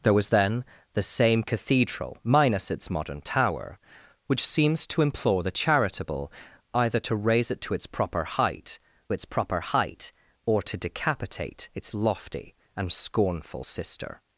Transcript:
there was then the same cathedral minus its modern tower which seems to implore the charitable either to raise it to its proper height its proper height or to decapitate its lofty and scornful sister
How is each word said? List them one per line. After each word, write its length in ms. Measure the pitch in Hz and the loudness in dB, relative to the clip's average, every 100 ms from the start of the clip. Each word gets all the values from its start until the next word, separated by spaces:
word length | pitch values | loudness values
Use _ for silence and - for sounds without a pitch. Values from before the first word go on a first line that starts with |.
there 100 | 110 | 6
was 160 | 104 - | 4 6
then 360 | 107 98 117 - - _ | 4 4 0 -6 -20 _
the 100 | - | -2
same 400 | - - 117 113 | 0 4 4 4
cathedral 720 | - 110 - 131 120 - 62 - | 2 -4 2 2 2 -2 -10 -6
minus 480 | 113 147 139 98 - | 2 4 4 2 0
its 180 | 78 - | -2 -2
modern 320 | 80 76 71 | -4 -4 -8
tower 580 | - 135 113 73 50 - _ - - _ - | -4 0 0 -2 -10 -16 _ -20 -20 _ -2
which 180 | 131 | 0
seems 420 | - - 151 160 - | 2 4 2 2 -2
to 140 | - | 0
implore 420 | 147 - 117 95 | 0 2 0 2
the 80 | 87 | 0
charitable 800 | - - 147 101 - 82 69 71 - - - _ | 0 2 2 2 -2 -6 -6 -6 -12 -20 -20 _
either 260 | 123 117 113 | 0 2 0
to 140 | - | -2
raise 360 | 110 107 117 120 | 0 2 2 2
it 100 | - | -2
to 120 | - | -4
its 120 | 95 | -4
proper 380 | - - 101 90 | -4 -2 -2 -2
height 560 | 80 - 110 - - - _ _ _ | -2 0 0 0 -8 -8 _ _ _
its 120 | 101 | -6
proper 360 | - - 101 90 | -2 -4 -2 -4
height 520 | - 135 90 - - _ _ _ | 0 0 0 -4 -10 _ _ _
or 160 | - 107 | 0 0
to 140 | - 95 | 0 -6
decapitate 920 | 87 - - 143 - - 76 - - | -6 -4 -4 -4 -6 -6 -6 -6 -8
its 180 | - - | -4 -4
lofty 640 | 104 110 98 - - - _ _ | 0 0 -2 -6 -10 -12 _ _
and 160 | - 95 | -8 -2
scornful 720 | - - - 95 85 - 65 | 0 0 2 0 0 -8 -6
sister 600 | - - - - - 50 _ | -2 0 -2 -4 -6 -12 _